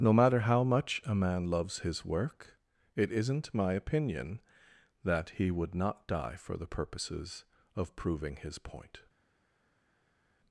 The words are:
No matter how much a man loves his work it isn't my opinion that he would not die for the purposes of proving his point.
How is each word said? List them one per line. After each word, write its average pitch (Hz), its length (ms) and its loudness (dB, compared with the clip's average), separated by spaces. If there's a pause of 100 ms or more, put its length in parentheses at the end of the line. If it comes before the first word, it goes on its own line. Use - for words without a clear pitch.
No 110 120 8
matter 123 260 6
how 120 240 4
much 127 420 2
a 113 80 0
man 90 320 2
loves 87 360 0
his 85 220 -4
work 87 560 -4 (360)
it 104 160 0
isn't 123 420 -2
my 95 200 2
opinion 98 680 -2 (640)
that 82 340 0
he 92 140 2
would 87 240 -2
not 95 320 -2
die 73 280 -4
for - 220 -8
the 82 80 -8
purposes - 800 -8 (300)
of 90 200 -4
proving 76 420 -4
his 76 200 -10
point. - 460 -16 (1500)